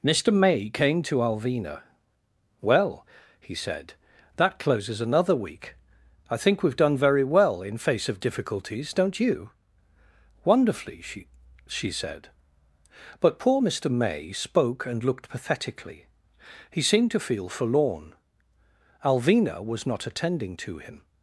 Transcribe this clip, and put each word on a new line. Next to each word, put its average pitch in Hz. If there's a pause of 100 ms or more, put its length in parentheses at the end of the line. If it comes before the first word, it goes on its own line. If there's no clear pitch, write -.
Mister 156
May 180
came 156
to 147
Alvina. 113 (760)
"Well," 135 (340)
he -
said. - (440)
"That 185
closes 110
another 156
week. 90 (520)
I 117
think 196
we've 160
done 147
very 139
well, 139
in 104
face 117
of 104
difficulties, 110
don't 190
you?" 214 (920)
"Wonderfully," 214
she - (400)
she -
said. 76 (920)
But -
poor 262
Mister 196
May 95
spoke 127
and 117
looked 127
pathetically. - (640)
He 156
seemed 226
to -
feel 98
forlorn. 113 (880)
Alvina 135
was 113
not 117
attending 131
to 80
him. 73 (200)